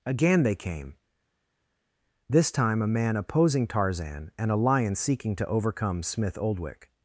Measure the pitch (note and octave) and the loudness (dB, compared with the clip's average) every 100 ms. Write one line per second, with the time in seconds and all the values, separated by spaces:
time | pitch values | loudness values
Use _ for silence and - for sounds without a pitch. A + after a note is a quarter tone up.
0 | - B2+ D#3+ F#3 B2 G2 F#2+ D#2+ C#2 - | -4 2 4 6 4 0 -4 -8 -10 -16
1 | _ _ _ _ _ _ _ _ _ _ | _ _ _ _ _ _ _ _ _ _
2 | _ _ - C#3+ E3 - A2+ A2 G#2+ A2+ | _ _ 2 2 4 0 2 2 0 0
3 | A2+ A2 G2 D#3 E3 C#3 A#2 A2 G2 F2 | 0 -2 -2 2 2 2 0 0 0 -2
4 | D#2 D2 D#2+ - A2 G#2+ A#2+ C3+ A2 G2 | -6 -10 -12 -6 -2 2 2 2 0 -2
5 | - C3+ A2 G2 A2 A2 A2 - G#2+ F2+ | -2 -2 -2 -4 -2 0 -2 -2 -4 -2
6 | E2+ - G2+ - A2 G2 D#2 - - _ | -4 -4 -4 -2 -4 -4 -6 -12 -20 _